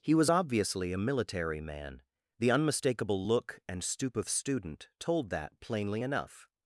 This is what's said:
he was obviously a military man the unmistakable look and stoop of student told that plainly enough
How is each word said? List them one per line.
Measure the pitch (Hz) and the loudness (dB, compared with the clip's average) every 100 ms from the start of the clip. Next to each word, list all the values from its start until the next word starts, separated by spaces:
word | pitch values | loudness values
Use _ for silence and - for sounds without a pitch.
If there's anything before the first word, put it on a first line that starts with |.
he | - | 4
was | 160 156 | 4 6
obviously | 170 165 113 95 95 90 | 4 4 2 2 -2 -2
a | 92 | 0
military | 110 139 104 92 82 78 | 0 0 -2 -2 -2 -4
man | 78 73 71 65 _ _ _ _ | -8 -10 -12 -14 _ _ _ _
the | 120 | 4
unmistakable | 127 156 - 135 120 104 98 98 | 4 4 2 0 0 0 0 2
look | 117 - - - | 2 0 -14 -8
and | 90 | -6
stoop | - - 131 110 | -6 -4 -4 -2
of | - | -2
student | - - 131 87 - - _ | -4 -2 -4 -4 -12 -16 _
told | - 170 107 | -2 -2 0
that | 82 76 _ | -6 -6 _
plainly | - 113 101 107 | -4 -2 -2 -2
enough | 127 135 69 - - _ | -2 -4 -6 -16 -20 _